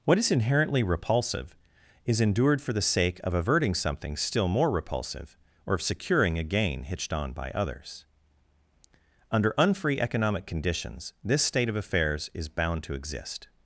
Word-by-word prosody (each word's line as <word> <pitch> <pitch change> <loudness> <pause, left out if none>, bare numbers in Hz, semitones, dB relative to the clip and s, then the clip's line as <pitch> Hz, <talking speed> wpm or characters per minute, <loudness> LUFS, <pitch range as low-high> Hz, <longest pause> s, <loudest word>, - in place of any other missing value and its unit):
What 165 +4 +6
is 230 - +3
inherently 135 +3 +3
repulsive 105 +5 -1 0.5
is 115 -1 +2
endured 125 +7 +4
for 135 -3 -4
the 105 - -1
sake 90 -1 +2
of 90 -1 -2
averting 95 - +2
something 75 -4 -3
still 90 - +1
more 90 - +3
repulsive - - -5 0.3
or - - +2
of - - -6
securing 80 -1 +1
a - - -2
gain 80 -6 -1
hitched - - -5
on 75 -5 -4
by - - -8
others. 85 -2 -6 1.2
Under 110 -1 +2
unfree 160 -5 +3
economic 110 -5 0
conditions, 85 +1 -4
this 140 +7 +3
state 125 -4 +2
of 110 - -3
affairs 80 -8 -1
is 80 -2 -7
bound 80 0 -2
to 70 - -7
exist. 70 +1 -8
100 Hz, 160 wpm, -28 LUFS, 80-120 Hz, 1.2 s, What